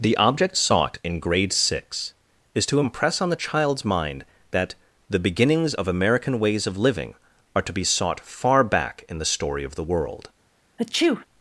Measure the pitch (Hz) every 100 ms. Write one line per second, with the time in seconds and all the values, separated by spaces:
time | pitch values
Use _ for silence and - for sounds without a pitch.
0 | 113 - 107 147 190 - - 95 73 -
1 | - 85 85 87 98 - - - - -
2 | - _ _ _ _ 123 - 143 131 -
3 | 151 - 180 165 - 156 147 139 107 90
4 | 76 67 - _ _ 92 90 - _ _
5 | _ 98 95 87 127 160 160 - 92 90
6 | 98 123 - 123 107 107 104 95 123 104
7 | 58 - _ _ _ 95 - 92 87 -
8 | 90 78 - - 127 135 113 95 65 -
9 | - 82 78 - 76 71 69 - 80 87
10 | 71 - - _ _ _ _ - 226 -
11 | 330 233 - _